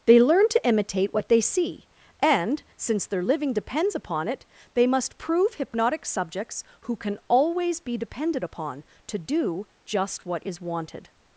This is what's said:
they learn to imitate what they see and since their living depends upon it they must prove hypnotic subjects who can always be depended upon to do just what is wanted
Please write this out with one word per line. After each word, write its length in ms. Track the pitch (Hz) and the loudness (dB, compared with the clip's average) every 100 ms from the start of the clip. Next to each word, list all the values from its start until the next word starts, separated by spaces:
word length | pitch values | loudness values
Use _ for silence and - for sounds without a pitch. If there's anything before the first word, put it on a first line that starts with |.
| - | 8
they 120 | 233 | 8
learn 300 | 247 349 440 | 8 6 4
to 180 | 453 247 | 2 2
imitate 460 | 214 202 190 196 | 0 0 -2 -2
what 160 | - - | -2 2
they 120 | 233 | 2
see 460 | - - 302 - _ _ _ _ | 2 -2 -4 -6 _ _ _ _
and 440 | 311 220 180 294 _ - | 2 2 0 -4 _ -12
since 280 | - 208 - | -2 -2 0
their 180 | 185 | -2
living 300 | 185 285 285 | 0 0 0
depends 420 | 208 - 285 392 | -2 -4 -2 -2
upon 320 | 349 - 160 170 | -4 -6 -4 -4
it 180 | 262 - - - | -6 -12 -20 -6
they 100 | - | 0
must 320 | 247 262 - - | 2 2 -2 -10
prove 380 | - 339 392 | -2 0 0
hypnotic 500 | - 269 226 233 320 | -2 -6 -2 -2 -2
subjects 580 | - - 170 185 226 - - - | -6 -6 -6 -8 -8 -12 -14 -16
who 140 | - | -8
can 220 | 233 208 202 _ | -6 -6 -8 _
always 520 | 247 320 349 349 330 | 4 4 0 -2 -4
be 180 | - 240 | -6 -6
depended 460 | - - 320 269 | -6 -4 -4 -4
upon 400 | 180 - 151 135 - _ - | -6 -6 -8 -8 -16 _ -10
to 100 | 196 | -8
do 480 | 156 311 233 170 214 _ | -4 -2 0 -4 -8 _
just 380 | - 202 190 - | -4 -2 -2 -6
what 220 | 180 175 | -6 -6
is 160 | - 170 | -6 -8
wanted 480 | 175 170 160 - 180 _ _ | -6 -6 -6 -12 -16 _ _